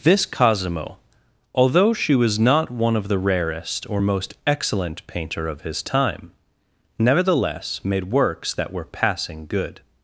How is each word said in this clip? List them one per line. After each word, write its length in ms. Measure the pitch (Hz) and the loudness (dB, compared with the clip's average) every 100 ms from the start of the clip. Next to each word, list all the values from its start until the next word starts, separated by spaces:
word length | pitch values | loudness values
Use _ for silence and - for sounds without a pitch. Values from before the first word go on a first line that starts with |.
This 220 | 160 196 | 6 4
Cosimo, 720 | - - 120 104 92 82 - - _ _ _ _ _ | 2 2 2 4 -2 -4 -6 -14 _ _ _ _ _
although 400 | - 127 151 208 | 2 4 6 4
she 220 | 226 - | 0 2
was 240 | 131 117 104 | 2 2 4
not 320 | 117 151 156 | 4 2 0
one 240 | 123 117 | -2 0
of 120 | 113 98 | 0 0
the 120 | 98 | 0
rarest 680 | 95 92 82 80 - - - | 2 0 -2 -4 -8 -10 -4
or 140 | 101 | -2
most 340 | 101 98 - - - | 0 0 -4 -4 -2
excellent 600 | 143 - 101 87 80 - | -2 -2 -2 -2 -6 -8
painter 400 | 87 82 - 80 | -8 -6 -4 -4
of 160 | 73 | -6
his 200 | 82 76 | -8 -8
time, 500 | - 135 127 - - _ _ _ _ _ _ - | -2 0 0 -4 -14 _ _ _ _ _ _ 0
nevertheless 840 | 117 151 180 156 90 76 - - | 2 4 4 2 0 -4 -10 -6
made 220 | 98 98 92 | -2 -2 0
works 480 | 127 113 82 - | 0 0 -2 -6
that 180 | - 82 | -6 -4
were 140 | 92 78 | -6 -8
passing 600 | - 110 92 - 80 78 | -2 -2 -2 -8 -10 -4
good. 360 | 101 82 - _ _ | -2 -2 -8 _ _